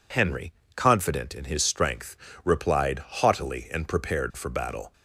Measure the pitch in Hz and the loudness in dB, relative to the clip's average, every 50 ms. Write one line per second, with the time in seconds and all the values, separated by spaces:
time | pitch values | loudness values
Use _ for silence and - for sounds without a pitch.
0 | _ _ - 131 107 85 69 62 53 - _ _ _ _ _ - - 127 120 101 | _ _ 0 2 2 2 0 -4 -8 -10 _ _ _ _ _ 2 6 6 6 6
1 | - - 71 69 58 - - - 64 65 73 76 - - - - 87 71 60 58 | 4 -2 -2 -2 -6 -6 -10 -10 -6 -4 -2 0 0 0 2 2 0 0 0 -6
2 | - - - _ - - - - _ 90 85 - - 87 78 71 71 69 67 65 | -10 -16 -16 _ -20 -20 -20 -6 _ 2 2 4 4 2 2 4 2 2 -2 -4
3 | - - - - - 113 101 - - 65 65 62 60 - - 82 80 - - 71 | -8 -10 -4 4 4 4 4 4 -2 -6 -6 -8 -8 -6 -6 -6 -4 -2 -2 -2
4 | - - 85 73 65 60 - - - 64 62 65 62 60 60 55 53 - _ _ | -2 -2 -2 -2 -2 -4 -6 -8 -8 -6 -4 -4 -6 -4 -8 -10 -12 -12 _ _